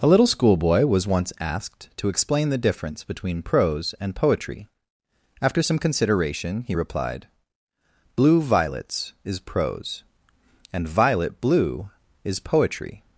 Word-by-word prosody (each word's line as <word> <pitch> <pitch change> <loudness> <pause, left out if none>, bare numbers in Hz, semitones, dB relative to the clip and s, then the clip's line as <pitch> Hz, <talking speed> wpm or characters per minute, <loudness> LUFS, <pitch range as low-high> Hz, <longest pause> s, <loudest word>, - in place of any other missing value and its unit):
A - - +5
little 190 +9 +9
schoolboy 100 - +4
was 95 -9 +2
once 90 -2 0
asked - - -7
to 100 - -2
explain 145 - +1
the 135 - 0
difference 90 -10 -2
between 85 -2 -6
prose 80 +4 +1
and 95 -1 -6
poetry. - - -1 0.8
After 150 +6 +2
some 165 0 +1
consideration 105 - 0
he - - -3
replied, 85 -2 -4 0.9
'"blue 155 +6 +6
violets" 80 - -1
is 95 -1 -6
prose, - - -5 0.7
and 85 -3 -4
"violet 80 - +2
blue" 95 +11 +1 0.3
is - - -3
poetry.' - - -1
100 Hz, 125 wpm, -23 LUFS, 85-140 Hz, 0.9 s, little